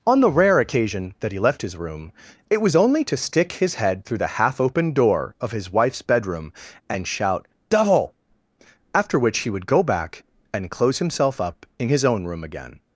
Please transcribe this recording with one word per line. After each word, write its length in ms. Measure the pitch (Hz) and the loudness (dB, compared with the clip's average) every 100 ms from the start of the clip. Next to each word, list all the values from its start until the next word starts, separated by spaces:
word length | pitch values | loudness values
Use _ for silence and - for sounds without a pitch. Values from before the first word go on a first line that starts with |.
| - | 4
On 120 | 269 | 4
the 120 | 240 | 4
rare 280 | 143 196 175 | 4 4 4
occasion 540 | 117 127 110 98 92 - | 2 0 -2 -4 -8 -6
that 120 | 110 | -6
he 60 | 98 | 0
left 240 | 113 143 | 0 0
his 160 | 101 85 | -8 -8
room 340 | 82 78 80 _ - - _ | -10 -10 -14 _ -20 -20 _
it 100 | 214 | 0
was 160 | 214 | 4
only 280 | 160 226 302 | 4 4 2
to 100 | 294 | -2
stick 360 | 139 - 156 175 | -4 -2 -2 -2
his 220 | - 185 | -2 -2
head 280 | - 101 95 | 0 -2 -2
through 140 | - 113 | -6 -4
the 100 | - - | -4 0
half 180 | 117 - | 0 2
open 340 | 131 160 165 | -2 0 0
door 420 | 139 117 85 58 - | 2 4 2 -2 -8
of 120 | 117 | -6
his 200 | 110 92 | -6 -2
wife's 300 | 101 123 - | 0 0 -2
bedroom 520 | - 120 98 82 76 - - - _ | 0 0 0 -6 -10 -16 -20 -20 _
and 180 | 95 92 | -8 -6
shout: 400 | - 101 92 _ _ _ | -4 -2 -2 _ _ _
"Devil!" 460 | - 208 175 82 _ _ _ _ _ _ _ _ | 0 4 2 2 _ _ _ _ _ _ _ _
After 240 | 190 208 143 | -2 2 2
which 200 | 120 - | 2 0
he 120 | 120 | -6
would 160 | 98 95 | -6 0
go 160 | 143 | 2
back 400 | 160 92 82 - _ _ _ | 2 -2 -4 -14 _ _ _
and 180 | 104 90 | -8 -8
close 280 | - 123 135 | 0 0 0
himself 400 | 175 - 139 - | -4 0 -2 0
up 280 | 87 - - _ | -6 -6 -20 _
in 100 | 120 | 0
his 140 | 143 | 2
own 220 | 131 110 | 2 0
room 180 | 87 85 | -4 -8
again. 380 | 80 76 62 - _ | -10 -12 -14 -18 _